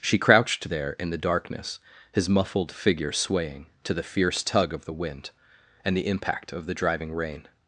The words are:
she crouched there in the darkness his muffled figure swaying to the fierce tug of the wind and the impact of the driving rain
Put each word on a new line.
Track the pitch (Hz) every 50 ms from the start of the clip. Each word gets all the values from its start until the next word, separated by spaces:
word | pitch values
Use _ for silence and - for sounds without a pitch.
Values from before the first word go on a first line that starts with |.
she | - - -
crouched | 98 - - 110 110 - - - - - -
there | 85 76 71 71
in | - - 87 85
the | 82
darkness | 80 80 90 87 85 - - - - - - - - _ - - - - _
his | - 104 90 87
muffled | 98 98 95 - - 101 90 -
figure | - - - 107 90 78 78 71
swaying | - - - - 98 90 82 76 69 69 76 - _ _
to | _ -
the | 90 85
fierce | 82 - - 98 92 90 - - -
tug | - - 104 92 76
of | 78 76 -
the | -
wind | 80 78 87 78 71 69 - - _ _ _ _ _ _ _ _ _ _ _
and | 98 92
the | 92 -
impact | 101 98 95 - - - - - -
of | - 87 80
the | 85 90
driving | - 90 85 82 78 80 78
rain | 80 82 82 78 71 73 - - _ _ _